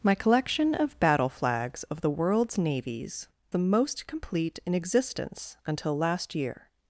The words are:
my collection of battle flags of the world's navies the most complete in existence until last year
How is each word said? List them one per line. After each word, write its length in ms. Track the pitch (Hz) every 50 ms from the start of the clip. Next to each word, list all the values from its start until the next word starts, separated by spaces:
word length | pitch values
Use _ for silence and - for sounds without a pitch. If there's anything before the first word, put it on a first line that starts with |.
| -
my 120 | 202 196
collection 580 | - - 220 233 254 254 - - - 302 311 311
of 260 | - 302 285 - -
battle 300 | 175 160 151 143 127 131
flags 540 | - - - 123 120 117 120 127 - - -
of 180 | _ 139 156
the 80 | - 151
world's 480 | 147 165 165 180 202 226 240 226 -
navies 720 | 202 175 156 143 131 120 131 117 113 131 - - - - _ _ _ _ _
the 80 | -
most 480 | 180 180 185 202 220 262 294 - - -
complete 520 | - - 320 - - - 165 165 165 _ - _
in 80 | 180 180
existence 840 | 180 170 180 - 247 262 - - - - - - - - - - _ _
until 320 | - 151 147 - 156 147
last 360 | 147 160 170 175 180 - - -
year 360 | 160 135 120 - - _ _ _ _ _